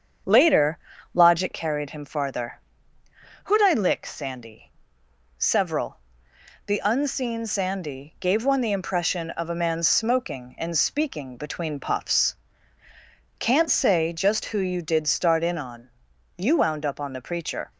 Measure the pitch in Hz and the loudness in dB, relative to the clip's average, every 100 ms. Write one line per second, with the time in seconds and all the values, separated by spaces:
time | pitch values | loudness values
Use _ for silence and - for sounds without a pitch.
0 | _ _ - 220 330 180 147 165 - - | _ _ 4 6 6 4 2 -2 -16 -20
1 | - - 170 170 185 - 160 147 143 151 | -6 6 6 6 -2 -4 -4 -4 -4 -8
2 | 143 151 139 127 120 - _ _ _ - | -6 -4 -2 -4 -6 -10 _ _ _ -20
3 | _ _ - - - 427 403 269 185 143 | _ _ -20 -20 0 4 6 4 2 0
4 | - - 139 127 117 107 - _ _ _ | -4 -8 -8 -8 -12 -16 -20 _ _ _
5 | _ _ _ _ - 214 175 156 117 - | _ _ _ _ 0 0 0 -2 -2 -8
6 | _ - _ _ - - - 127 208 254 | _ -20 _ _ -20 -20 -4 0 0 0
7 | 285 - 247 226 226 - 185 196 156 131 | -2 -2 -4 -4 -4 -2 -2 -4 -6 -10
8 | 147 _ 180 208 247 269 233 202 - 180 | -14 _ 0 2 2 2 0 -2 0 -2
9 | 170 180 165 - 160 170 170 165 165 - | 0 -4 -4 -4 -4 0 0 0 0 0
10 | 220 254 247 135 123 - 170 165 - - | 2 0 0 -10 -10 -8 -4 -2 -2 -2
11 | 302 156 131 127 147 - 165 143 - 123 | -2 -4 -10 -10 -8 -4 -4 -4 -2 -2
12 | - - - - _ _ _ _ - - | -2 -2 -2 -6 _ _ _ _ -20 -20
13 | - _ _ _ - 277 320 - 240 175 | -20 _ _ _ 0 2 2 2 2 2
14 | 160 165 190 220 - 214 185 180 160 160 | 0 2 0 0 -4 -2 0 -2 0 0
15 | 151 - 175 165 170 175 127 117 120 _ | 0 0 2 2 0 -2 -6 -12 -18 _
16 | _ _ _ - 196 320 175 151 147 135 | _ _ _ -4 0 2 2 0 -2 -2
17 | 143 131 - 175 160 120 - | -6 -6 -6 -6 -4 -6 -8